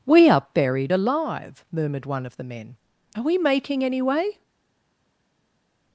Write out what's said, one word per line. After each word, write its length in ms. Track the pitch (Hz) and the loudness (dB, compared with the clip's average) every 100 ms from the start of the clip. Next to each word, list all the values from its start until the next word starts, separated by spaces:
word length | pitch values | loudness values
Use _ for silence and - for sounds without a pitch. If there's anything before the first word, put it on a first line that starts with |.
| - | 6
"We 240 | 330 330 | 6 8
are 160 | 151 - | 6 2
buried 380 | 175 135 131 135 | 0 0 0 0
alive!" 720 | 185 208 294 294 147 - - _ | 0 0 -2 -4 -8 -12 -20 _
murmured 320 | 160 151 139 131 | -6 -4 -6 -6
one 200 | 135 | -8
of 120 | 127 - | -8 -12
the 80 | |
men. 320 | 127 120 110 123 _ _ _ 220 | -14 -14 -16 -20 _ _ _ -6
"Are 80 | |
we 140 | 262 370 | -2 0
making 440 | 311 269 269 277 | 0 0 -2 -2
any 200 | 262 262 | -2 -2
way?" 380 | 262 285 403 - _ _ _ _ _ _ _ _ _ _ _ _ _ _ _ | -2 -2 -4 -8 _ _ _ _ _ _ _ _ _ _ _ _ _ _ _